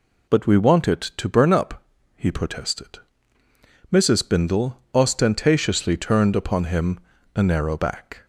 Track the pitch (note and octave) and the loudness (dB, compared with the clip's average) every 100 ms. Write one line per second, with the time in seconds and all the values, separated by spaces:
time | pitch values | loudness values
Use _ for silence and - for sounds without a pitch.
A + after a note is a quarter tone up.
0 | _ _ _ A2+ - G2+ A2+ E3+ A2+ E2+ | _ _ _ 0 4 4 4 2 2 -2
1 | - - - A2+ D3+ F#3 - - _ _ | -4 -8 -2 2 4 2 -2 -12 _ _
2 | _ _ F3+ - E2 - - - - - | _ _ -4 -4 -8 -8 -8 -10 -12 -20
3 | _ _ _ _ _ _ _ _ _ F#3 | _ _ _ _ _ _ _ _ _ 0
4 | F#3+ A2 - F2+ E2+ F#2+ B2+ - _ C3 | 2 0 0 -2 0 -2 -4 -8 _ 0
5 | C3 - A#2 G#2+ D3+ D#3 - F#2 - E2+ | 0 0 0 2 0 0 0 -4 -2 -4
6 | - A2 G#2 G2+ - F#2 E2 F2 F2 F#2 | 0 2 2 0 -4 -4 -2 -2 -2 -6
7 | _ _ _ - G2 E2 D2+ D#2 D#2+ - | _ _ _ -2 0 0 -2 -4 -6 -6
8 | _ - | _ -20